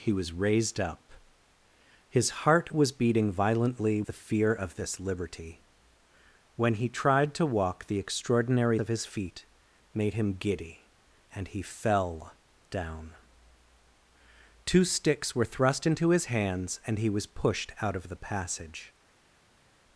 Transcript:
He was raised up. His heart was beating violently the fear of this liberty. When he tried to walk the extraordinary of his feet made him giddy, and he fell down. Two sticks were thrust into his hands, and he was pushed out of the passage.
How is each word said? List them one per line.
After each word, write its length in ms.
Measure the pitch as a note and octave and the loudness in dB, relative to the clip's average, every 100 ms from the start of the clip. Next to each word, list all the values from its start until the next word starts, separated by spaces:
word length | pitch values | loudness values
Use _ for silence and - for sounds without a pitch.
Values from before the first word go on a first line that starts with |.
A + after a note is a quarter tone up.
He 100 | - | 0
was 220 | G2 E2 | 0 -2
raised 460 | E2+ G2+ A2 A2 - | -2 2 4 2 -2
up. 320 | F2+ - _ - - _ _ _ _ _ _ _ _ | -6 -6 _ -20 -20 _ _ _ _ _ _ _ _
His 220 | B2+ - - | 0 0 0
heart 320 | D#3 E3+ - | 4 4 2
was 180 | D#3 C#3 | 2 2
beating 400 | - A#2 A2+ G#2+ | 4 2 4 2
violently 680 | F#2 G2+ A2+ A#2+ B2 A2 G#2+ G#2 | 2 2 2 0 0 0 0 -2
the 60 | |
fear 420 | - - A2 G#2+ | -10 -2 2 2
of 220 | A2 F#2 - | 2 -4 -6
this 240 | F#2 - | -8 -6
liberty. 640 | F#2 F2+ E2+ - E2 D#2+ _ _ _ _ _ _ _ _ _ | -6 -6 -6 -10 -16 -18 _ _ _ _ _ _ _ _ _
When 200 | - A#2 | 0 0
he 140 | G#2+ A#2+ | 2 -2
tried 460 | - C#3+ C3+ D3 | 0 4 4 2
to 120 | D3+ D#3+ | 2 2
walk 420 | A2 F#2 - - | 2 0 -2 -4
the 100 | G#2 | -4
extraordinary 800 | - - - A#2+ A#2+ B2 A#2+ A2+ | -4 -8 2 2 4 2 4 2
of 120 | A2 | 0
his 160 | A2+ - | -4 -4
feet 400 | - F2+ - - _ _ _ _ | -8 -8 -10 -20 _ _ _ _
made 220 | A2 G#2 G#2 | -2 -2 0
him 180 | G#2+ | -2
giddy, 500 | F#2 G2+ F2+ E2 - _ _ _ _ _ | 0 -2 -2 -6 -16 _ _ _ _ _
and 140 | G#2 F#2+ | -12 -8
he 140 | G2+ | -8
fell 720 | - - A2+ G2+ F2+ D#2+ E2 - _ _ _ | -10 -4 2 2 2 -6 -14 -20 _ _ _
down. 420 | G2 E2 D#2+ D#2+ - _ _ - _ _ _ _ _ _ _ _ - - _ - | -6 -6 -10 -14 -18 _ _ -20 _ _ _ _ _ _ _ _ -20 -20 _ 4
Two 180 | F3+ | 4
sticks 500 | F3+ - D#3 C#3+ - | 4 2 0 0 -2
were 120 | B2+ A2 | -2 -2
thrust 400 | - C3 C3+ E3 | 2 2 2 0
into 240 | D#3 E3 | 2 2
his 160 | F3 - | 2 2
hands, 560 | A#2+ G2 F#2 F2+ - - | 0 0 -2 -6 -8 -4
and 140 | G#2 | -2
he 80 | A2 | 0
was 180 | G#2 - | -2 -4
pushed 460 | - C3 F#2+ - - | -2 -2 0 -8 -6
out 140 | G#2+ F#2 | -4 -4
of 140 | F2 | -8
the 80 | F#2+ | -12
passage. 760 | - G2+ F2+ - D#2+ D2+ - _ _ _ _ _ _ _ _ _ _ | -6 -6 -4 -8 -10 -16 -18 _ _ _ _ _ _ _ _ _ _